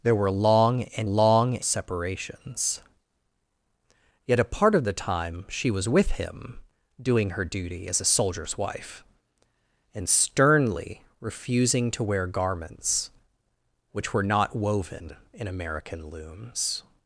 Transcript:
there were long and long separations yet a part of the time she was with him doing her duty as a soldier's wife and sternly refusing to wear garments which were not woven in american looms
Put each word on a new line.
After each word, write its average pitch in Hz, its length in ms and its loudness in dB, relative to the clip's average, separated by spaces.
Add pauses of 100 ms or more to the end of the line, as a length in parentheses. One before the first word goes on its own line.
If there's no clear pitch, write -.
there 117 120 4
were 101 160 4
long 110 520 6 (140)
and 110 120 -2
long 110 580 4
separations - 1160 -6 (1500)
yet 120 140 4
a 113 40 4
part 214 300 2
of 147 100 4
the 101 80 0
time 85 560 -4
she - 220 -2
was 95 180 -2
with 175 240 4
him - 460 -6 (420)
doing 117 300 2
her 92 140 -4
duty 90 420 -8
as 90 140 -2
a - 40 -8
soldier's 90 540 0
wife - 460 -8 (920)
and 95 140 -6
sternly 139 920 2 (180)
refusing 120 720 0
to - 100 -6
wear 98 240 0
garments 92 840 -4 (840)
which - 160 -6
were 104 100 2
not 104 320 2
woven 104 640 -2 (160)
in 147 140 -10
american 80 640 -8
looms 82 720 -8 (220)